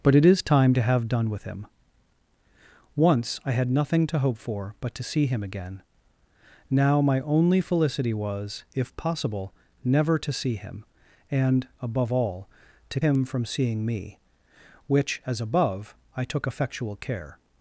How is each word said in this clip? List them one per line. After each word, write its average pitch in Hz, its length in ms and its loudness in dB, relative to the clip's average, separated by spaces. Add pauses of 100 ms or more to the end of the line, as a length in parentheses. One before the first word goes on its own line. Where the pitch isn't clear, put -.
But 139 120 6
it 147 100 8
is 185 160 6
time 131 320 4
to 123 80 2
have 117 260 2
done 113 220 -2
with 104 140 -6
him. 98 240 -12 (1300)
Once 143 500 2
I 139 60 -2
had 123 180 0
nothing 151 380 0
to 156 120 -4
hope 131 200 -2
for 101 420 -8
but 123 140 -6
to - 80 -10
see 147 240 0
him 120 160 -2
again; 95 380 -10 (880)
now 139 320 2
my 135 200 2
only 170 400 2
felicity 143 520 0
was, 104 500 -6 (100)
if 131 240 -4
possible, 107 560 -4 (300)
never 151 360 2
to 143 140 -6
see 123 220 -4
him, 98 300 -12 (440)
and, 131 380 2 (140)
above 120 300 -2
all, 104 380 -2 (400)
to - 100 -4
him 139 260 2
from 120 200 -4
seeing 113 400 -2
me, 110 340 -6 (680)
which, 139 380 0
as 117 140 -4
above, 110 560 -2 (200)
I 127 80 -4
took - 220 -4
effectual 123 500 -6
care 85 420 -8 (240)